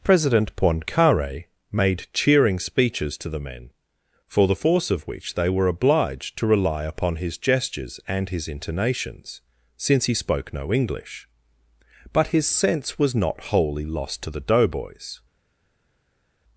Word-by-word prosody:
President 140 Hz, -, +4 dB
Poincaré 80 Hz, -, +2 dB, 0.3 s
made 95 Hz, -2 st, 0 dB
cheering 140 Hz, -10 st, +4 dB
speeches 90 Hz, -, 0 dB
to -, -, -8 dB
the 80 Hz, -, -5 dB
men, 60 Hz, -4 st, -12 dB, 0.6 s
for 100 Hz, -1 st, +4 dB
the 95 Hz, -, +2 dB
force 165 Hz, -, +1 dB
of 75 Hz, -, -2 dB
which -, -, -8 dB
they 90 Hz, 0 st, 0 dB
were 95 Hz, 0 st, +2 dB
obliged 135 Hz, -, +1 dB
to 115 Hz, -, -1 dB
rely 95 Hz, -8 st, +2 dB
upon 85 Hz, +2 st, -3 dB
his 85 Hz, 0 st, -5 dB
gestures 125 Hz, -, -1 dB
and 95 Hz, 0 st, -3 dB
his 85 Hz, -4 st, -5 dB
intonations, 85 Hz, -, -4 dB, 0.3 s
since 130 Hz, -, +2 dB
he 120 Hz, -, +1 dB
spoke -, -, -2 dB
no 70 Hz, +8 st, -6 dB
English. 130 Hz, -2 st, -3 dB, 0.8 s
But 155 Hz, 0 st, +3 dB
his 155 Hz, -2 st, +2 dB
sense 165 Hz, -8 st, +1 dB
was 140 Hz, -3 st, +2 dB
not 105 Hz, -6 st, -1 dB
wholly 75 Hz, 0 st, 0 dB
lost 80 Hz, -3 st, -6 dB
to -, -, -6 dB
the 75 Hz, -1 st, -7 dB
doughboys. 70 Hz, -, 0 dB
95 Hz, 140 wpm, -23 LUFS, 80-130 Hz, 0.8 s, President